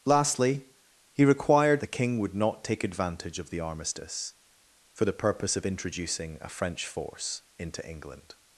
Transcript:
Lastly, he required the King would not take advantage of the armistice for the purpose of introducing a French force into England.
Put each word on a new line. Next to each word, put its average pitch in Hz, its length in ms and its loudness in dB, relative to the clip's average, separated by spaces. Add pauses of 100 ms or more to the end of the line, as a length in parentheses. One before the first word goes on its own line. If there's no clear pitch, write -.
Lastly, 139 600 4 (460)
he 143 120 8
required 147 580 6
the - 60 -6
King 123 320 0
would 98 160 -2
not 107 300 0
take 110 180 -2
advantage 87 560 -4
of 80 120 -10
the 85 100 -4
armistice - 760 -8 (600)
for 110 100 0
the 98 80 0
purpose - 420 -2
of 98 100 -4
introducing 87 760 -6
a - 80 -14
French - 380 -6
force - 560 -10 (160)
into 82 300 -10
England. 71 460 -16 (240)